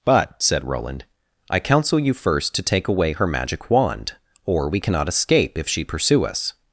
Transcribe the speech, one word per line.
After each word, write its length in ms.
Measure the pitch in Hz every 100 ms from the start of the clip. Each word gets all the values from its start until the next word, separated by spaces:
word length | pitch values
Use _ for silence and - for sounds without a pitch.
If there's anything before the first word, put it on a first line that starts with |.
'But,' 300 | - 127 - _
said 260 | - 71
Roland, 400 | 65 64 60 67 - _ _ _ _
'I 80 | 95
counsel 380 | - 143 151 156
you 140 | 139
first 420 | 123 - 73 -
to 80 | -
take 240 | - 95 -
away 260 | 92 82
her 140 | 76 92
magic 420 | 67 62 - -
wand, 440 | 120 107 110 - - _ _
or 240 | - 85 73
we 120 | 98
cannot 280 | 107 82 73
escape 480 | - - 160 82 -
if 100 | 76
she 160 | -
pursue 400 | 78 82 - 143
us. 280 | 62 - - - _